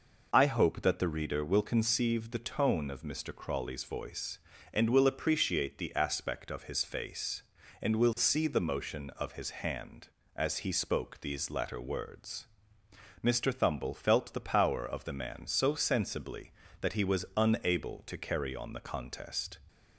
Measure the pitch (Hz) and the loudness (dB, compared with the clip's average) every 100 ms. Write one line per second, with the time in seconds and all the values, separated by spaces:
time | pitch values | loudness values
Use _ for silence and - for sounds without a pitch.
0 | _ - _ 117 143 117 85 - 95 - | _ -20 _ 4 4 6 4 6 2 2
1 | 87 78 76 76 76 101 101 117 110 - | 0 0 0 -2 2 2 4 2 2 0
2 | 117 117 113 117 - - 139 90 71 67 | 0 0 -2 -8 -6 0 2 2 -2 -6
3 | 76 71 - - - 69 64 64 - 64 | -6 -6 -8 -8 -4 -2 -2 -8 -6 -6
4 | 57 - - - - - - - 113 131 | -6 -8 -10 -12 -18 -20 -4 0 4 6
5 | 135 135 - 151 - 82 67 - 85 73 | 4 2 0 2 2 0 -2 -4 -4 0
6 | 76 - - 62 - 71 - 69 - 64 | 0 0 -4 -6 -8 -8 -6 -6 -4 -4
7 | 55 - - - _ _ - - 110 110 | -6 -8 -8 -10 _ _ -20 -4 0 4
8 | 120 113 - 156 156 120 82 69 - 73 | 4 4 0 2 2 2 0 -2 -4 -4
9 | 71 - 69 - 67 - 82 64 52 58 | -4 -2 -6 -4 -8 -4 -4 -4 -8 -16
10 | - _ _ - 78 - 95 87 - 80 | -20 _ _ -2 -2 0 -2 -2 0 0
11 | 62 - 73 69 - 71 57 64 62 69 | 0 -8 -6 -4 -2 -2 -2 -4 -4 -4
12 | 52 50 - - - _ _ - _ - | -6 -12 -12 -12 -14 _ _ -20 _ -20
13 | - - 117 123 135 - 98 73 67 71 | -20 -2 0 2 0 2 2 2 -4 -2
14 | - 117 - - - 104 87 65 60 - | 4 4 4 -8 2 4 4 2 -2 -4
15 | - 69 60 - - - 135 151 - 123 | -4 -4 -6 -8 -4 0 0 0 0 0
16 | 101 80 67 57 53 - - - - 107 | 0 -4 -6 -10 -12 -20 -20 -4 -2 0
17 | 95 95 90 - 110 110 90 87 65 52 | 2 2 0 2 4 4 2 0 -2 -8
18 | - 92 - 80 67 64 57 58 - 64 | -10 -10 -4 -2 -2 -6 -8 -10 -6 -8
19 | 62 - - - - - - _ _ | -6 -10 -8 -8 -10 -14 -20 _ _